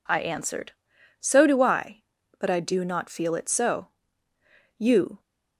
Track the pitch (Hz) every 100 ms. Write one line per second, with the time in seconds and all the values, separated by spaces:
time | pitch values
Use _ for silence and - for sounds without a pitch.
0 | - 170 170 160 - - - _ _ _
1 | - _ - 269 302 262 247 170 - -
2 | _ _ _ _ 196 175 156 185 180 175
3 | 165 - 165 165 - - 233 151 180 _
4 | _ _ _ _ _ _ _ _ 220 226
5 | - 196 _ _ _